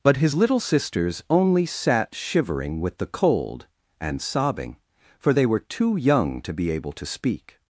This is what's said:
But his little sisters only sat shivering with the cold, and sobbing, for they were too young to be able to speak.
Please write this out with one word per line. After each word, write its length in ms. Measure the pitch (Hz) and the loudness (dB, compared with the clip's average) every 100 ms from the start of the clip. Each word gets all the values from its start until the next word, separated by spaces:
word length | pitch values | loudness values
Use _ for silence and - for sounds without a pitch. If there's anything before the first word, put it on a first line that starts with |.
But 140 | 139 131 | 4 4
his 180 | 156 | 2
little 260 | 143 226 254 | 2 2 2
sisters 640 | - 151 - 90 87 85 - | 2 0 0 -2 -2 -4 0
only 340 | 170 190 180 175 | 2 4 2 0
sat 480 | - - 117 - | -2 0 0 0
shivering 640 | - - 175 107 71 71 80 | -8 -2 -2 0 -4 -4 -4
with 180 | 87 - | -4 -4
the 80 | - | -8
cold, 600 | - 180 104 58 60 - _ _ _ | 0 2 2 -2 -10 -16 _ _ _
and 200 | 78 69 | -8 -6
sobbing, 560 | - 139 139 - 62 62 _ _ _ _ | -4 -2 -2 -4 -10 -14 _ _ _ _
for 140 | 151 | 0
they 140 | 139 127 | 2 2
were 140 | 110 | 0
too 360 | _ - 233 202 | _ -2 0 2
young 460 | 131 143 78 64 | 2 2 2 -4
to 100 | 78 | -8
be 180 | 82 85 | -4 -2
able 220 | 78 73 | -4 -6
to 140 | - - | -10 -12
speak. 520 | - 131 80 - _ _ | -6 -4 -4 -10 _ _